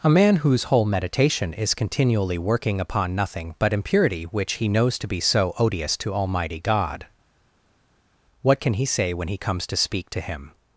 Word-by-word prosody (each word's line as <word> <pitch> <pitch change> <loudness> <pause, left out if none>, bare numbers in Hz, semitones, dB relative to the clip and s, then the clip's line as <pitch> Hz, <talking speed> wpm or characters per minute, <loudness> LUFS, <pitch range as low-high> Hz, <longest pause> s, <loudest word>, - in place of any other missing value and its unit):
A 155 - +5
man 195 +5 +7
whose 140 -6 +2
whole 125 -5 +3
meditation 100 - 0
is 110 -1 0
continually 110 -6 0
working 105 +1 -1
upon 90 -1 -2
nothing 90 -4 -4
but 105 0 +2
impurity 100 - +1
which 95 +3 -3
he 110 -2 -2
knows 115 +4 +2
to - - -8
be 90 -4 -4
so 90 0 +3
odious 85 -10 0
to 105 - -5
Almighty 90 -5 -3
God, 105 -5 -1 1.4
what 135 +1 +4
can 135 -6 0
he 130 +7 -1
say 90 -9 0
when 85 0 -6
he 100 - -4
comes 95 -2 -4
to - - -5
speak - - 0
to - - -5
Him? - - -9
100 Hz, 185 wpm, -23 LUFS, 90-120 Hz, 1.4 s, man